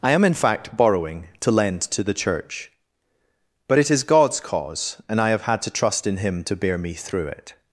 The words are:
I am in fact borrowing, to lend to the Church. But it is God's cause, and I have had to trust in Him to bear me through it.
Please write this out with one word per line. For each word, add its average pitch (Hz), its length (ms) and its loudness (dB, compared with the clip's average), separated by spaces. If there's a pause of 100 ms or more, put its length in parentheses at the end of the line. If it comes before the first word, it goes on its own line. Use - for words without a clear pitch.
I 131 100 4
am 175 100 6
in 185 100 4
fact - 420 -2
borrowing, 85 520 2 (140)
to 123 100 2
lend 101 300 0
to - 220 -4
the 98 120 -2
Church. - 560 -6 (960)
But 135 120 6
it 147 140 4
is 131 140 2
God's 151 340 4
cause, - 720 -8
and 110 100 0
I 110 120 2
have 107 100 0
had 113 220 -2
to - 80 -6
trust - 360 -2
in 98 100 -2
Him 92 280 -4
to 101 100 -4
bear 92 220 0
me 87 160 -6
through 82 340 -6
it. - 280 -14 (180)